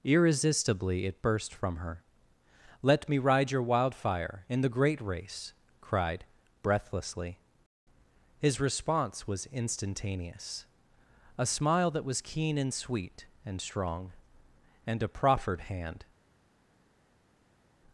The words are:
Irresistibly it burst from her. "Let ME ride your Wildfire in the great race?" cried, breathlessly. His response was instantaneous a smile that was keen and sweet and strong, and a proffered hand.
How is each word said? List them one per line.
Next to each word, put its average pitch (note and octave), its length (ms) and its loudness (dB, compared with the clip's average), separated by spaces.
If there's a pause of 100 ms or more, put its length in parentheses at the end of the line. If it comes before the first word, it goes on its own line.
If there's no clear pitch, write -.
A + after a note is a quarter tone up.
Irresistibly C3 1000 4
it F#2+ 160 -4
burst A2 320 0
from F2 240 -4
her. E2+ 260 -8 (800)
"Let C#3+ 260 4
ME D3 120 2
ride C3+ 320 4
your C3+ 100 2
Wildfire A#2 880 0
in B2 120 0
the C3 80 2
great C#3 300 2
race?" F#2+ 540 -8 (260)
cried, E2+ 460 0 (380)
breathlessly. F#2 760 0 (1000)
His C#3+ 200 2
response C#3 680 0
was G2 200 -4
instantaneous G2 1160 -6 (720)
a B2+ 80 0
smile E3 460 2
that D3 140 -4
was C3 140 -2
keen D#3 380 -2
and C3+ 160 0
sweet - 540 -6 (180)
and F#2+ 160 -6
strong, F2+ 540 -4 (760)
and A2+ 160 -2
a G#2 60 -2
proffered A#2+ 540 2
hand. E2+ 420 -8 (1900)